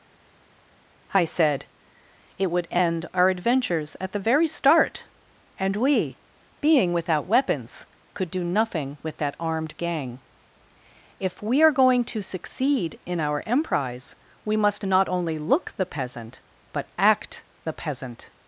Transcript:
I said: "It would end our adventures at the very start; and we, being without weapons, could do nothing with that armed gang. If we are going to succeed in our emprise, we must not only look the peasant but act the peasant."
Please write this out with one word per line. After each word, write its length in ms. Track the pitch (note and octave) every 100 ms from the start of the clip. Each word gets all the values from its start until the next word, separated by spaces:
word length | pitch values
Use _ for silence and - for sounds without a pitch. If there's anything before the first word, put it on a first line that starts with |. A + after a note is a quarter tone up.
| _ _ _ _ _ _ _ _ _ _ _
I 120 | G3
said: 400 | E3 - D#3 C#3 - _ _ _ _ _ _ -
"It 140 | F#3+
would 160 | F3 E3+
end 380 | F#3+ F3 E3 E3
our 160 | F#3 F#3
adventures 640 | F#3 F3+ C4 - E3+ D3+ -
at 120 | F#3+
the 80 | G3+
very 260 | G3+ C#4
start; 600 | E4 - C4+ E4 - - - _ _ _ _ -
and 180 | F#3+
we, 440 | G3 C4 C4+ D3 - _ _ _ _
being 320 | D4 D4+ F3+
without 320 | E3+ E3 D3+
weapons, 640 | F3+ A#3 C4+ D3 A2+ - - _ _
could 160 | - F3+
do 140 | F#3
nothing 560 | F3 F#3+ A3+ E3 C#3 D3
with 160 | D#3+ -
that 160 | D3 -
armed 360 | E3 D#3+ D#3+ -
gang. 420 | E3+ E3 C3 B2+ _ _ _ _ _ _ _ - _ _
If 220 | F#3+ -
we 220 | G#3 C4
are 80 | D#4
going 320 | C4 B3+ B3
to 160 | A#3 A3
succeed 800 | - F3+ - - C4+ C#4 E3 - -
in 120 | F3
our 220 | D3+ D3 -
emprise, 680 | B3+ D#4+ E3 C3 B2 - - _ _
we 100 | G#3+
must 300 | G#3+ G#3 -
not 240 | F#3+ F#3+ F#3+
only 300 | F3+ E3+ D#3+
look 340 | D3+ D#4 - -
the 100 | F#3
peasant 560 | D#3 B2+ - A2+ - _ _ _
but 180 | D3 -
act 480 | - G3+ G#3 - - _ _
the 100 | -
peasant." 560 | - E3 C3+ B2+ A#2 - _